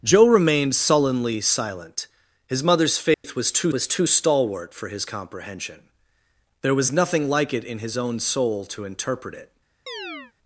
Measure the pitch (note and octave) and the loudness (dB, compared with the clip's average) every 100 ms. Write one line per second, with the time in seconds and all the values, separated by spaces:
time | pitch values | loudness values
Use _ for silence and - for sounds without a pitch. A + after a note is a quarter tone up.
0 | A2+ F#3+ A#3 A3 E3 D3 C#3 C3 - D3+ | 6 8 8 8 6 4 2 0 4 4
1 | C#3 B2+ A#2+ A2 - - A2 F#2 E2 - | 4 0 -2 -2 0 0 -2 -8 -10 -12
2 | - _ _ _ _ C3 D#3+ E3+ D#3 - | -12 _ _ _ _ -2 2 4 2 2
3 | - D#3 - - A#2+ - - B2+ - - | 0 0 -2 -4 -2 0 0 -2 -2 -2
4 | E3 - D#3+ C#3+ A2+ F#2+ F2 - G#2+ G2+ | 0 2 2 2 0 -4 -12 -12 -10 -8
5 | - G#2+ F#2 F#2+ F2+ F#2+ - - _ _ | -8 -8 -10 -12 -12 -12 -12 -14 _ _
6 | _ _ _ _ _ _ C3+ C3+ C3 D3 | _ _ _ _ _ _ 0 0 0 0
7 | F3 E3 C#3+ C#3+ D3 B2 A2 A2+ A2+ A#2 | 0 0 0 0 0 -4 -6 -10 -8 -6
8 | B2 A2+ - C#3 A#2+ G#2 G2 - G2+ F#2+ | -4 -4 -4 -2 -2 -2 -8 -12 -12 -8
9 | - B2+ F#2+ - - _ _ _ C5 A4+ | -6 -6 -8 -16 -20 _ _ _ -16 -12
10 | F#4 D#4 B3 _ | -12 -14 -18 _